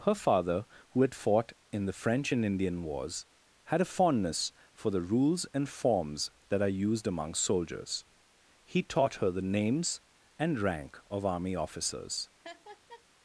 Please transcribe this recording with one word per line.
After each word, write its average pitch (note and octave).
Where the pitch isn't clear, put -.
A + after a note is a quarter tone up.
Her G#3
father, F#2
who B2+
had C3
fought A2
in G2+
the F#2+
French B2
and A#2+
Indian F#2
wars, D2
had E3+
a -
fondness A#2
for -
the F#2
rules C3+
and C#3
forms E2
that G2+
are G2
used A2
among E2
soldiers. -
He F3+
taught -
her G2
the F#2
names G#2+
and D3
rank E2
of G2+
army F#2
officers. -